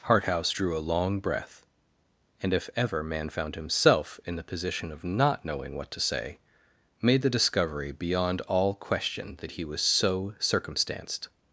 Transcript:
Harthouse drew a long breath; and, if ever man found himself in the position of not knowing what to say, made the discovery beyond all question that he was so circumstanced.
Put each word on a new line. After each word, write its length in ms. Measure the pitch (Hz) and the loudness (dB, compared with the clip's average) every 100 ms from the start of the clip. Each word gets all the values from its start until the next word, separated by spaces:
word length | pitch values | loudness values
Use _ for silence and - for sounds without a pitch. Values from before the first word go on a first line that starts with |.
Harthouse 480 | - 110 - 87 85 | 6 4 6 0 0
drew 280 | - 95 80 | 0 0 0
a 20 | |
long 400 | 80 82 92 98 | 2 2 2 0
breath; 460 | 95 73 - - _ _ _ _ _ _ _ _ | 0 -2 -4 -18 _ _ _ _ _ _ _ _
and, 120 | 95 | 0
if 160 | 90 - - | 0 0 -2
ever 260 | 120 78 | 0 -2
man 260 | 80 80 78 | -2 -2 -2
found 260 | - 78 | -4 -4
himself 640 | 78 78 - 160 95 - - | -6 -4 4 6 6 0 -10
in 120 | - 85 | -6 -6
the 60 | |
position 500 | - 87 90 - 82 | -6 -4 -4 -4 -6
of 100 | 76 | -6
not 420 | 90 101 143 135 | -2 2 2 2
knowing 300 | - 71 67 | -4 -4 -4
what 160 | 69 69 | -8 -8
to 100 | - | -4
say, 380 | - 64 57 - _ _ _ _ _ _ | -2 -2 -4 -12 _ _ _ _ _ _
made 220 | 117 131 | 2 4
the 60 | 131 | 2
discovery 640 | 120 - 101 82 73 71 | 2 2 2 0 -2 -6
beyond 500 | 69 85 90 90 90 | -4 0 0 0 -2
all 320 | - 92 98 | 0 2 2
question 640 | 101 - 92 - - - 76 | 0 -2 -2 -2 -6 -10 -10
that 120 | - | -10
he 120 | - | -8
was 160 | 78 76 | -6 -2
so 540 | - - 101 92 98 - | 0 4 4 2 -2 -4
circumstanced. 920 | - 98 - - - - - - - _ _ | 0 0 0 -4 -2 -4 -8 -10 -10 _ _